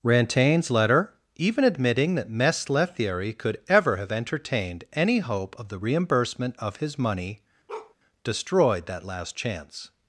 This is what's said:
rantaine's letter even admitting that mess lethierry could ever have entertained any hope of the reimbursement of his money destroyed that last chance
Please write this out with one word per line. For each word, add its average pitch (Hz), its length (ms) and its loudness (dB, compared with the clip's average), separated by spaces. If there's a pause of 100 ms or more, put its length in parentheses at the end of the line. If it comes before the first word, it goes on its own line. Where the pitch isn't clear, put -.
rantaine's 127 680 4
letter 120 420 4 (220)
even 220 280 0
admitting 139 520 2
that 127 140 -2
mess 123 400 0
lethierry 110 640 -2
could - 360 -4
ever 175 280 4
have 98 140 -6
entertained 107 720 -4 (100)
any 214 260 0
hope 101 380 -4
of 107 120 -14
the 101 100 -8
reimbursement 123 840 -2
of 107 180 -6
his 147 220 -8
money 104 420 -4 (840)
destroyed 120 640 0
that 90 180 -10
last 92 320 -10
chance 82 540 -10 (180)